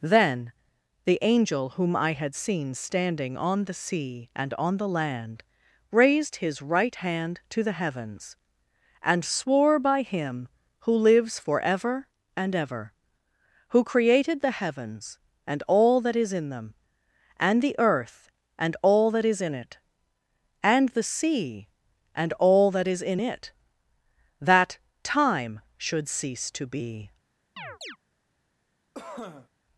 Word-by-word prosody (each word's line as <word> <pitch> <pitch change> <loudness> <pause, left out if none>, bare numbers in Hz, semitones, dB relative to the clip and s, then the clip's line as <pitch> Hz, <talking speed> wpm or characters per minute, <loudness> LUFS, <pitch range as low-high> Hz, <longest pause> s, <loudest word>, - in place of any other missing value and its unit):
Then 150 - +3 0.5
the 180 -1 +3
angel, 205 - +2
whom 175 +4 -1
I 160 0 +1
had 145 -2 -6
seen 155 -11 -4
standing 155 -3 -4
on 190 +5 -1
the 190 - -8
sea 130 -10 -7
and 135 +1 -5
on 175 +4 -2
the 205 0 -4
land,' 125 -10 -5 0.5
raised 280 +7 +4
his 160 -7 -5
right 175 - 0
hand 170 -1 -5
to 225 - -1
the 220 -1 -2
heavens, 125 - -8 0.7
and 175 0 +2
swore 285 - +3
by 275 -1 +2
him 145 - -6 0.3
who 230 - +1
lives 225 0 +5
for 150 -2 -2
ever 240 +8 -2 0.3
and 190 +2 -3
ever, 120 - -5 0.8
who 240 +1 +5
created 255 +6 +3
the 275 -2 +1
heavens 125 - -8 0.3
and 145 0 -5
all 230 +7 +6
that 240 -1 -1
is 230 -4 0
in 165 -6 -5
them, 115 -5 -12 0.6
and 200 +8 +3
the 285 -1 -1
earth 195 - 0 0.3
and 165 -1 -2
all 210 +4 +5
that 225 0 0
is 220 -3 +1
in 170 -5 -3
it, 125 -3 -12 0.9
and 255 +6 +5
the 230 -1 -2
sea 195 - -3 0.5
and 160 0 -2
all 190 +4 +6
that 185 -1 -1
is 185 -1 -2
in 190 +1 -3
it,' 350 - -6 0.9
that 185 0 +5 0.3
time 125 - 0 0.2
should 155 -3 -4
cease 130 -6 -4
to 145 - -8
be. 115 -6 -10
180 Hz, 135 wpm, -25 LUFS, 140-225 Hz, 0.9 s, all